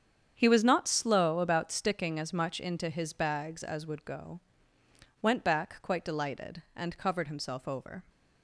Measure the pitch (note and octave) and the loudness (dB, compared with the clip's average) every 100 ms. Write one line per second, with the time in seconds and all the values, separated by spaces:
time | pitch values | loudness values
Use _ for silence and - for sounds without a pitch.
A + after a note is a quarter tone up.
0 | _ _ _ - A#3 A#3 A#3 D#4 - - | _ _ _ 2 6 8 8 4 4 0
1 | A#3 G#3 E3 E3+ F3 E3 - - A3 G3+ | 4 4 4 2 2 0 0 -2 -2 -2
2 | E3+ D#3+ D#3 F3 E3 - F3+ E3+ E3+ D#3 | -2 -4 -4 -2 -2 -4 -6 -4 -4 -4
3 | D#3+ - D#3 D3+ D#3 E3 - D#3 D#3 D3 | -6 -2 -2 -2 -6 -10 -8 -8 -6 -10
4 | - C#3+ D3+ E3+ _ _ _ _ _ _ | -8 -10 -10 -14 _ _ _ _ _ _
5 | - _ G#3+ - F3+ D#3 F3 - - F3 | -20 _ 0 2 2 0 -2 -12 -4 -2
6 | E3+ D3+ C#3+ C3 - E3+ _ - E3+ - | -2 -2 -2 -4 -10 -14 _ -6 -6 -2
7 | G3 F3+ D3+ D3 - C3 - C3+ - - | -2 -2 -4 -6 -8 -6 -6 -8 -8 -16
8 | - _ _ _ | -16 _ _ _